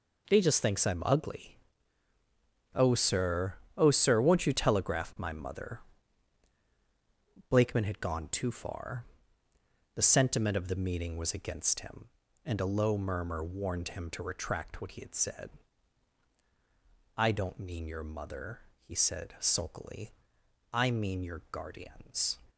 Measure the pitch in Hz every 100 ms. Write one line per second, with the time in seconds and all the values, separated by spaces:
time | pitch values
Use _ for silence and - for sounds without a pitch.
0 | _ _ - 208 170 - 113 98 107 87
1 | - 147 - - - - _ _ _ _
2 | _ _ _ _ _ _ _ - 131 117
3 | - 92 90 87 95 - - - 151 135
4 | - 113 139 180 151 131 - 101 92 82
5 | 82 - 85 80 67 - - 117 - _
6 | _ _ _ _ _ _ _ _ _ _
7 | _ _ _ - _ 127 120 120 101 101
8 | 95 82 80 - 123 - - - - 127
9 | - - _ _ _ _ _ _ _ -
10 | - 143 131 127 107 98 92 92 92 87
11 | 85 82 82 82 - 80 - - - -
12 | 110 _ _ _ 165 104 95 101 107 104
13 | 98 90 85 82 82 95 98 87 82 98
14 | 82 - 87 90 - 82 - - 98 -
15 | - - - - - - _ _ _ _
16 | _ _ _ _ _ _ _ _ _ _
17 | _ - 113 101 92 - 92 87 80 80
18 | 78 78 73 69 76 120 - _ - -
19 | - 82 82 - - - 78 - - -
20 | 107 - _ _ _ _ _ 117 127 117
21 | 101 92 90 82 - - 78 - - -
22 | - - - - -